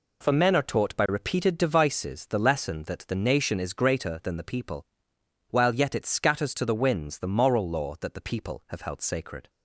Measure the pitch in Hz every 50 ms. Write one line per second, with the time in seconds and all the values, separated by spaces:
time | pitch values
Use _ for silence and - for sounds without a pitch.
0 | _ _ _ _ - 151 139 147 175 190 190 156 135 - - 110 104 - - -
1 | 107 98 98 104 _ - - 185 - 190 170 165 180 156 147 165 156 143 - -
2 | - - 65 - - _ - 104 107 127 139 139 - - 82 78 78 - 92 -
3 | - - 92 95 101 120 139 143 - - 110 95 92 90 - - 123 131 135 131
4 | - 87 80 80 - 92 85 82 82 - - 76 - - 85 73 - _ _ _
5 | _ _ _ _ _ _ _ _ _ _ - 123 123 123 117 123 139 135 - 113
6 | - - - - - 156 151 - 156 135 - - 135 113 110 107 127 135 117 85
7 | 76 73 - - - 92 98 110 123 135 123 113 95 85 82 80 73 71 76 -
8 | - 85 _ - _ - 113 110 _ - 69 58 _ _ - - - - 73 -
9 | - - - 82 80 - - 67 - _ _ _